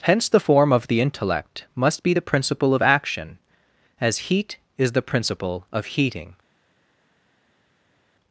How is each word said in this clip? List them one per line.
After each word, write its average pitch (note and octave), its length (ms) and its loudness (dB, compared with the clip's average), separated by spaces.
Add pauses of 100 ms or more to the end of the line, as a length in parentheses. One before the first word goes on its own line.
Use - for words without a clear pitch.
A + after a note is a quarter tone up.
Hence G#3+ 240 2
the G#3+ 100 4
form C#3+ 340 4
of B2 160 2
the A#2 140 0
intellect G2 640 -4 (100)
must C3 280 -2
be F3+ 100 2
the E3+ 100 4
principle C3+ 540 0
of C3 80 0
action; B2 560 0 (600)
as A#2 300 -2
heat G3 300 -2 (180)
is B2+ 160 0
the B2+ 80 2
principle F#2+ 720 -4
of A2 140 -4
heating. F2+ 480 -4 (2000)